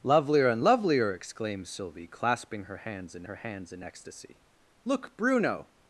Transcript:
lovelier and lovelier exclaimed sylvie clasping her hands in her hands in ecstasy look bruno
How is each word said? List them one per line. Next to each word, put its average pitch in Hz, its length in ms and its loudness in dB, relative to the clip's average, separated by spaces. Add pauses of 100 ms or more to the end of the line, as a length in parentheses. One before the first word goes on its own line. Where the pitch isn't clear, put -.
lovelier 143 460 6
and 117 160 0
lovelier 160 500 4
exclaimed 98 540 -6
sylvie 85 400 -10
clasping 117 560 -2
her 95 140 -12
hands 95 360 -12
in 90 120 -14
her 95 140 -12
hands 98 340 -10
in 90 120 -12
ecstasy - 580 -16 (460)
look 262 320 -4
bruno 190 500 2 (220)